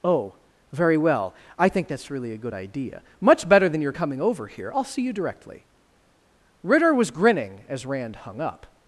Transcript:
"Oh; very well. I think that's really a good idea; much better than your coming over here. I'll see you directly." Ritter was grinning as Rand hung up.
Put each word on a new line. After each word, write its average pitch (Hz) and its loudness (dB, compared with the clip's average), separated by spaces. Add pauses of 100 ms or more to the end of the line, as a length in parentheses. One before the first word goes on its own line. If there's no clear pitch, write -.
"Oh; 143 0 (360)
very 160 2
well. 139 0 (240)
I 185 4
think 185 -2
that's - -10
really 123 -8
a 110 -10
good 110 -8
idea; 98 -10 (180)
much 214 4
better 190 8
than 156 -2
your 143 -2
coming 139 -4
over 160 -2
here. 98 -10
I'll 269 -2
see - -6
you 254 -4
directly." - -8 (960)
Ritter 311 4
was 233 2
grinning 139 0
as 127 -8
Rand 127 -6
hung 101 -14
up. 123 -8 (220)